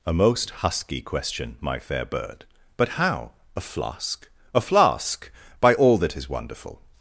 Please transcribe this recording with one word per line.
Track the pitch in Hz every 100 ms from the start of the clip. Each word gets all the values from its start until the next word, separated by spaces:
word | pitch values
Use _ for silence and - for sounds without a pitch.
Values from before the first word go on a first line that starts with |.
"A | -
most | 82 107 120 - -
husky | 90 - - 64
question, | - 76 - - 60 57
my | 69 64
fair | - 65
bird! | 62 67 55 - - _ _ -
But | 120
how? | - 180 87 58 _ _ -
A |
flask, | - - 57 - - - - _ _
a | 127
flask! | - 196 143 58 - - - - - -
by | 123
all | 120 131 110
that | 85 78
is | 65
wonderful!" | 64 58 58 - - _ _